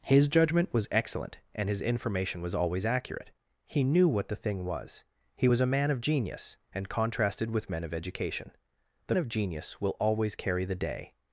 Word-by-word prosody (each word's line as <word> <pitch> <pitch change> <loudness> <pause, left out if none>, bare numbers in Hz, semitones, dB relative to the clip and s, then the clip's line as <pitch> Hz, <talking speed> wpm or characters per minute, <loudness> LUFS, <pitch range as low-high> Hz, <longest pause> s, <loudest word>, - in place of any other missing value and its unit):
His 140 +1 +7
judgment 165 +3 +4
was 115 -4 +2
excellent, - - -1
and 105 -1 -2
his 100 -1 0
information 100 -7 -1
was 85 0 -3
always 90 +3 0
accurate. 125 +3 -2 0.3
He 145 - 0
knew 175 +7 +6
what 105 -10 +1
the 105 - -3
thing 100 -4 -4
was. 90 -2 -6 0.3
He - - +3
was 125 0 +5
a 130 - +5
man 140 +3 +2
of 135 -4 0
genius, 130 -5 -2 0.2
and 95 0 -5
contrasted 110 -1 0
with 110 -1 -2
men 80 +1 -3
of 85 0 -6
education 85 +3 -4 0.6
the - - +2
of 170 -10 0
genius 95 -9 -4
will - - -1
always 110 -1 +1
carry 90 0 -1
the 95 0 -3
day. - - -5
110 Hz, 190 wpm, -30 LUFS, 95-130 Hz, 0.6 s, His